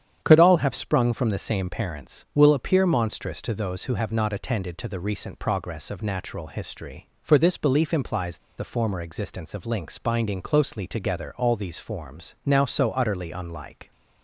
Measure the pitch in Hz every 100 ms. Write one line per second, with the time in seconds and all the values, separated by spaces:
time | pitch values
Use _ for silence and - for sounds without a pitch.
0 | _ _ - 156 180 175 139 - - 139
1 | 120 113 117 98 - 104 92 - 95 76
2 | - - - 143 147 143 - 185 190 131
3 | 113 - 92 - - 104 98 92 - 104
4 | 110 110 107 104 - 113 92 87 - 92
5 | 98 104 - - - 98 87 78 - 92
6 | 104 92 - 95 80 - - - 78 69
7 | _ _ - 147 175 - 143 139 165 156
8 | - 98 90 - _ - - 120 110 92
9 | 82 - 101 92 82 98 113 110 80 -
10 | 123 117 110 95 - 151 143 - 92 113
11 | 98 85 73 - 120 110 95 82 - 95
12 | 73 76 - - - 139 139 - 120 131
13 | 117 92 85 87 85 80 62 - - _
14 | _ _